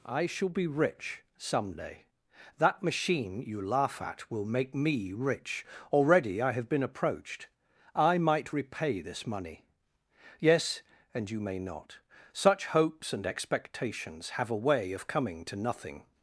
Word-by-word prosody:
"I - - 0
shall 190 +2 -1
be 180 0 0
rich 155 0 -1
some 95 -3 -2
day; - - -12 0.5
that - - +4
machine 95 0 0
you 105 -3 -7
laugh 130 +8 +1
at - - -9
will 105 -3 -3
make 125 +4 -1
me 140 -10 0
rich; 125 +2 -3 0.3
already 155 +6 +6
I 130 - +3
have 125 -2 -3
been 140 +2 +2
approached. 125 - -3 0.5
I 175 - +6
might 155 -3 +2
repay 145 +2 -2
this - - -9
money." 95 -8 -7 0.7
"Yes, 160 0 +5 0.3
and 110 -5 -4
you 110 -1 -5
may 95 -2 -4
not; 95 -1 -10 0.3
such 195 0 +5
hopes 160 0 +2
and 95 - -3
expectations 85 -2 -4
have 125 -1 -2
a 115 - 0
way 130 -5 +2
of 95 - -8
coming 80 0 -2
to - - -8
nothing. 120 +4 -5
125 Hz, 150 wpm, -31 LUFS, 100-155 Hz, 0.7 s, already